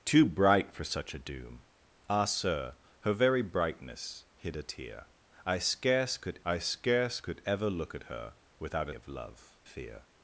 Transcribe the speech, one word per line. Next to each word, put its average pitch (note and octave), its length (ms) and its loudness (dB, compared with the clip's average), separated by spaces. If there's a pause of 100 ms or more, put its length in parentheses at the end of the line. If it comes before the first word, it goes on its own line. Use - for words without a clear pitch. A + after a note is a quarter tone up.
Too D3+ 200 8
bright G2 480 6
for E2+ 100 -8
such - 300 -6
a C#2+ 60 -10
doom? B1 420 -12 (480)
Ah G#2 160 4
sir, D2+ 500 -2 (260)
Her G#2+ 120 0
very B2+ 280 4
brightness E2+ 840 -4 (100)
hid E2 200 -6
a D2+ 80 -6
tear; A1 440 -12 (380)
I F#2 140 0
scarce C3 580 0
could - 280 -8
I F2 140 0
scarce A#2+ 600 0
could - 260 -8
ever G2+ 240 0
look E2+ 260 -4
at C#2+ 100 -10
her A1+ 300 -10 (240)
Without D#2 300 -4
a C#2+ 60 -8
of A#1+ 180 -12
love A#1 580 -12
fear. A1+ 420 -14 (180)